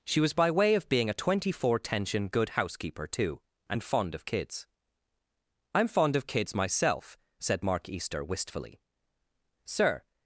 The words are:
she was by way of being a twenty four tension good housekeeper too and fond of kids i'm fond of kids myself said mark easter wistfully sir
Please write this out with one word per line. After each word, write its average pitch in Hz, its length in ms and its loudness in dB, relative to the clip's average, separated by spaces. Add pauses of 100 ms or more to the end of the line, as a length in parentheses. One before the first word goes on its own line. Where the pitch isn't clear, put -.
she - 140 0
was 151 140 2
by 170 180 4
way 208 240 4
of 196 140 -2
being 120 200 2
a 107 40 -2
twenty 190 400 0
four 117 260 2
tension 101 500 -2
good 113 200 2
housekeeper 85 580 -4
too 80 340 -4 (280)
and 113 140 -2
fond 95 320 -2
of 78 100 -12
kids - 420 -6 (1080)
i'm 214 120 4
fond 156 280 2
of 139 120 -2
kids 107 280 -2
myself 95 640 0 (220)
said - 240 -2
mark 92 240 0
easter 82 360 -6
wistfully 76 560 -6 (880)
sir 131 380 0 (220)